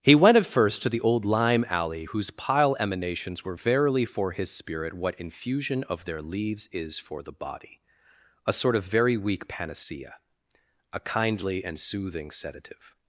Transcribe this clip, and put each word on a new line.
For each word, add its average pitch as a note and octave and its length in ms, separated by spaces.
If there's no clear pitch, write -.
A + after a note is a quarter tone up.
He C#3+ 120
went G3+ 220
at G#3 100
first G#2+ 340
to B2 80
the A2+ 120
old A2+ 240
lime A#2 440
alley, E2 360
whose G2+ 280
pile C#3 480
emanations F2+ 640
were F2+ 140
verily C3 500
for G2 300
his F#2+ 180
spirit D#2+ 420
what F2+ 280
infusion C3 640
of F2 200
their D#2+ 160
leaves G#2 520
is E2 260
for D2 240
the C2+ 80
body, - 500
a - 80
sort B2 220
of G2 100
very A#2 320
weak G2+ 300
panacea, D2 680
a F#2 60
kindly G2 680
and E2 140
soothing E2+ 540
sedative. - 640